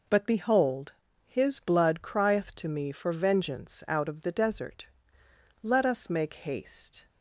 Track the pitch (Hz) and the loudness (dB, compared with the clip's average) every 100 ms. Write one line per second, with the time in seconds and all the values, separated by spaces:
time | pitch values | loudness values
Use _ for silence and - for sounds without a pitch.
0 | _ 208 208 226 233 214 139 131 143 _ | _ 0 2 -2 4 6 6 0 -10 _
1 | _ _ _ 247 277 269 - 175 165 160 | _ _ _ 0 0 0 2 4 4 2
2 | - 214 202 202 196 - 165 147 143 139 | -4 0 2 2 -2 -10 -6 -4 -6 -4
3 | 175 165 190 196 170 131 170 - - 156 | -4 0 2 2 0 -8 -10 -14 -4 -2
4 | 147 156 180 170 220 214 120 - - _ | -2 -4 -6 0 -2 -2 -10 -12 -20 _
5 | _ _ _ _ _ _ 220 254 262 240 | _ _ _ _ _ _ 0 2 2 -2
6 | - 165 156 - 160 127 - - - - | -2 -2 -2 -6 -8 -8 -8 -14 -14 -14
7 | - _ | -20 _